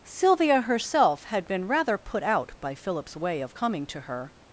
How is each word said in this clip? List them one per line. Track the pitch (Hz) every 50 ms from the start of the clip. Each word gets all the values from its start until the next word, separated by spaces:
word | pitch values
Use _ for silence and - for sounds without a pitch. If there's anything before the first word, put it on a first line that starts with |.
| _
Sylvia | - - - 370 381 370 339 330 302 277 262
herself | 233 226 240 233 - - - 311 247 165 147 - -
had | - 220 202 175
been | - 196 185 185
rather | 196 269 311 320 247 214
put | - - - - 208 -
out | 202 220 165 123 - - -
by | - 139 139
Philip's | - - 190 180 156 - - -
way | 151 165 180 170 147
of | 135 123
coming | - - - 233 208 151 143
to | - - 151
her. | 120 - 127 123 127 - - - - -